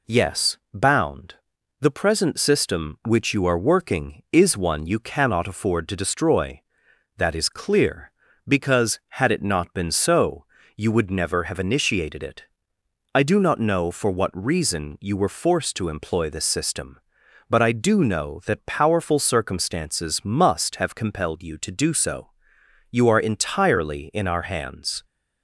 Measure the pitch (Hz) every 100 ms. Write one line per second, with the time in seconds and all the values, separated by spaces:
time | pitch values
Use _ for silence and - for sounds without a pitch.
0 | - 117 82 - - - _ 104 135 143
1 | 76 69 87 - _ _ _ _ 147 -
2 | 196 214 165 - - 143 - 90 78 -
3 | - 113 - 104 90 85 110 185 - 87
4 | 71 71 _ 151 190 104 87 76 80 110
5 | - - 135 87 87 - 104 85 82 90
6 | 95 - 165 113 69 65 _ _ _ _
7 | _ - 87 80 76 - - 202 107 78
8 | - _ _ _ - 139 - 127 113 -
9 | _ - 131 107 101 95 87 - 85 -
10 | - 170 90 71 _ _ _ - 107 110
11 | 95 95 85 87 82 90 92 139 - 104
12 | 76 71 67 - - _ _ _ _ _
13 | _ 131 143 202 185 131 110 95 85 -
14 | 107 92 92 90 107 180 147 82 73 71
15 | 98 101 98 - 170 175 - - 87 76
16 | - 90 78 76 - 87 - - 67 65
17 | _ _ _ - _ 113 113 117 185 214
18 | 135 85 73 78 - 104 - - 151 165
19 | - 147 - 120 - 90 - 87 76 -
20 | 82 - 101 127 175 82 - - 92 -
21 | 110 101 87 80 82 78 - 92 156 151
22 | - 67 - _ _ _ _ _ _ 120
23 | 117 110 110 107 - - 196 101 78 73
24 | 73 104 95 87 82 90 67 73 - -
25 | _ _ _ _